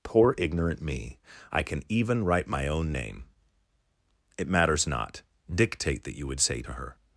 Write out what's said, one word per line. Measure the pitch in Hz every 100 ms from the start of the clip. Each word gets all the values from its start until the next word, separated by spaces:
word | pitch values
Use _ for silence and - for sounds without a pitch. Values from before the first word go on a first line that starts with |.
poor | - 113 120 135
ignorant | 85 85 85 80
me: | 76 62 57 - - - -
I | 78
can | 73 73 -
even | 110 117 120
write | 92 87 -
my | 71 69
own | 78 80
name!" | 67 53 50 62 _ _ _ _ _ _ _ _ _ _ -
"It | 76
matters | 90 82 78 -
not: | 64 53 - _ _ -
dictate | 85 - - 78 73
that | 67 69
you | 71
would | 65
say | - 60
to | 60
her. | 60 60 - _